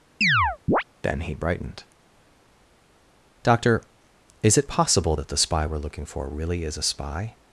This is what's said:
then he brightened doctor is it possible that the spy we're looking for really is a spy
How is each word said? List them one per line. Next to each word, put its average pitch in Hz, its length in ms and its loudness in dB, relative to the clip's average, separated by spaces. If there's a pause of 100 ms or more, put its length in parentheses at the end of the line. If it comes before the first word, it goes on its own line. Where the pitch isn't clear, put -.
(1000)
then 69 200 -2
he 78 120 -6
brightened - 500 -6 (1600)
doctor 117 380 4 (600)
is 110 160 6
it - 120 0
possible 82 480 2
that 71 140 -2
the 73 100 -4
spy 78 280 2
we're 78 140 -2
looking 76 280 -8
for 69 220 -8
really 82 360 -4
is 76 140 -6
a 76 40 -6
spy 76 540 -6 (160)